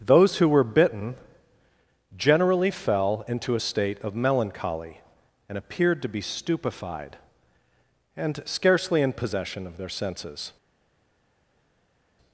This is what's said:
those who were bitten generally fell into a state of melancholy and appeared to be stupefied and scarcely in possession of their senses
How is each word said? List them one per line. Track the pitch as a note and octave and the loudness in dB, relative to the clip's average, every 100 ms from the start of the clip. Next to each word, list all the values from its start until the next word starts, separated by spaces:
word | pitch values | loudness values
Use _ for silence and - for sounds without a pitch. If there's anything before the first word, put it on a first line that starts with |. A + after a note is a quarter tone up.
those | A2 D3 F#3+ - | 8 8 8 4
who | E3 | 4
were | D3 | 6
bitten | A#2 A#2 F3+ G#2+ G#2+ B2+ - - _ _ _ _ _ _ _ F#2+ | 4 4 2 0 -10 -10 -18 -20 _ _ _ _ _ _ _ 0
generally | D3 D#3 F3+ F3+ F#3+ | 4 6 4 2 0
fell | - - G2+ G2 G#2+ A2+ | -2 0 2 2 -2 -4
into | A#2+ - | -6 -2
a | A#2 | -2
state | - - G2+ G2+ | -2 -2 -2 -2
of | A2 | -6
melancholy | G#2 C3 C3+ G#2 - F#2 E2 E2 D#2+ _ _ _ _ _ | -2 0 0 -2 -4 -6 -6 -8 -16 _ _ _ _ _
and | G2+ | -10
appeared | - - F3 D#3+ | -10 -2 0 0
to | C3+ | -4
be | G#2 | -6
stupefied | - - - E3 B2+ - F#2 D#2+ C#2+ - _ _ _ _ _ _ _ _ _ - | -8 -8 -4 -2 -4 -6 -10 -10 -12 -18 _ _ _ _ _ _ _ _ _ -6
and | D#3+ D3 | -6 -6
scarcely | - - F#3 F3+ - E3 | -8 0 2 2 2 0
in | C3+ | 0
possession | B2 A#2 G2 F2+ - | -2 -4 -4 -6 -10
of | F#2 E2+ | -12 -10
their | F#2 | -10
senses | - G2+ F2 E2 D2 - _ _ _ _ _ _ _ _ _ _ _ _ _ _ _ _ _ _ | -6 -6 -6 -12 -12 -16 _ _ _ _ _ _ _ _ _ _ _ _ _ _ _ _ _ _